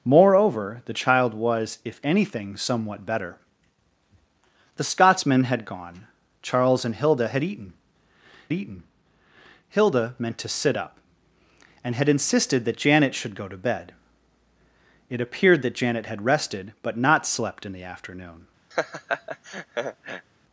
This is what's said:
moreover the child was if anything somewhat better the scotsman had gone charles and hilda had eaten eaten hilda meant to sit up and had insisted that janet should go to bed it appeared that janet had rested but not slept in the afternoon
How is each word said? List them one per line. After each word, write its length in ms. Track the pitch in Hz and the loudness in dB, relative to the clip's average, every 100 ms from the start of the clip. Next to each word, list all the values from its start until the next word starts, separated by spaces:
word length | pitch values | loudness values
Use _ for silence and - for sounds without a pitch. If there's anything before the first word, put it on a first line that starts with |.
moreover 760 | 123 147 196 190 208 113 98 117 | 8 8 8 6 4 0 -6 -10
the 100 | - | -10
child 400 | 110 - 127 123 | -2 4 4 4
was 420 | 107 117 113 110 - | 0 0 0 -2 -8
if 140 | 117 - | -14 -8
anything 540 | 139 196 208 113 101 95 | 0 2 0 -4 -10 -8
somewhat 480 | - 120 110 101 | -4 -4 -4 -10
better 320 | 98 113 90 - _ _ _ _ _ _ _ _ _ _ _ _ _ - | -6 -6 -6 -12 _ _ _ _ _ _ _ _ _ _ _ _ _ -8
the 60 | |
scotsman 600 | 151 - 185 185 143 131 | -6 4 4 6 4 2
had 220 | 127 123 | 2 -2
gone 400 | 104 95 87 87 107 _ _ _ | -4 -14 -14 -18 -20 _ _ _
charles 420 | - 127 127 127 | -4 0 2 2
and 120 | 120 | 0
hilda 320 | 107 147 143 113 | -2 0 2 0
had 160 | 131 | -2
eaten 300 | 170 202 95 - _ _ _ _ _ - _ | -4 -8 -16 -20 _ _ _ _ _ -20 _
eaten 300 | 180 196 95 78 _ _ _ _ _ - _ _ | -6 -6 -14 -18 _ _ _ _ _ -20 _ _
hilda 460 | 196 214 127 117 123 | 2 2 2 -2 -4
meant 220 | 117 113 | -8 -6
to 100 | 110 | -8
sit 280 | - 147 110 | -2 -2 -2
up 220 | 87 _ _ _ _ _ _ _ - _ | -6 _ _ _ _ _ _ _ -20 _
and 100 | 127 | -6
had 140 | 113 143 | 0 2
insisted 560 | 143 - 247 - 131 | 2 2 0 0 -2
that 120 | 113 113 | -2 -2
janet 360 | 147 151 139 | 2 4 2
should 220 | - 120 | -2 -10
go 120 | 101 98 | -10 -14
to 120 | 92 | -6
bed 340 | 107 98 85 _ _ _ _ _ _ _ _ _ _ _ _ | -4 -4 -6 _ _ _ _ _ _ _ _ _ _ _ _
it 100 | 120 | -8
appeared 400 | 120 - 190 170 | -8 2 6 6
that 140 | 123 | 2
janet 320 | - 123 113 107 | -2 -2 -2 -6
had 180 | 107 | -6
rested 480 | 107 147 - 101 95 _ | 0 0 -2 -10 -12 _
but 160 | 120 110 | -4 0
not 300 | 131 156 - | 4 4 2
slept 400 | - 107 - 104 | -4 -6 -8 -14
in 60 | |
the 100 | 95 | -12
afternoon 640 | 90 87 - 92 90 82 87 _ _ - - 147 - 139 - - - 190 - - 127 - - 95 _ _ _ | -14 -14 -16 -16 -16 -18 -20 _ _ -6 -6 -12 -8 -8 -8 -16 -14 -16 -10 -8 -8 -10 -14 -16 _ _ _